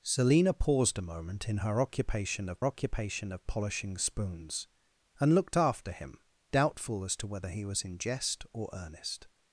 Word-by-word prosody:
Selina 145 Hz, +8 st, +6 dB
paused 135 Hz, -, +3 dB
a -, -, -3 dB
moment 85 Hz, +4 st, -8 dB
in 110 Hz, -2 st, -1 dB
her 105 Hz, +3 st, 0 dB
occupation 110 Hz, -7 st, -1 dB
of 90 Hz, +7 st, -7 dB
occupation 110 Hz, -8 st, -3 dB
of 90 Hz, -, -11 dB
polishing 100 Hz, -3 st, -3 dB
spoons, 90 Hz, -7 st, -2 dB, 0.5 s
and 150 Hz, +3 st, +7 dB
looked 185 Hz, -2 st, +4 dB
after 155 Hz, -8 st, +3 dB
him, -, -, -13 dB, 0.3 s
doubtful 130 Hz, -8 st, +2 dB
as 95 Hz, -, +1 dB
to 110 Hz, -, -6 dB
whether 100 Hz, -2 st, -7 dB
he 105 Hz, +3 st, -6 dB
was 100 Hz, 0 st, -1 dB
in 90 Hz, -2 st, -10 dB
jest 125 Hz, +7 st, -1 dB
or 110 Hz, -3 st, -7 dB
earnest. 90 Hz, -3 st, -8 dB
105 Hz, 165 wpm, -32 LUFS, 95-130 Hz, 0.5 s, and